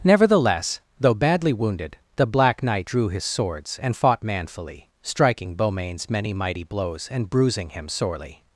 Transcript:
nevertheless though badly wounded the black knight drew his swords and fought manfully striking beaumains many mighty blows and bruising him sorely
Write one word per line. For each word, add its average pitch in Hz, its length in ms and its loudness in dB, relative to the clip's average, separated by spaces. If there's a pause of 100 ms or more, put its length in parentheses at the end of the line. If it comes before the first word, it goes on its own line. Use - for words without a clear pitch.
nevertheless 185 760 4 (180)
though 127 140 4
badly 156 400 2
wounded 101 440 -4 (180)
the 131 100 2
black 127 380 2
knight 104 240 -2
drew 117 240 -2
his 90 160 -6
swords 85 560 -4
and 123 160 -2
fought 127 260 2
manfully 87 680 -8 (100)
striking 113 540 0
beaumains 90 520 -2
many 107 280 -2
mighty 92 280 -4
blows 87 480 -6
and 120 200 -4
bruising 123 400 2
him 78 180 -12
sorely 80 540 -6 (140)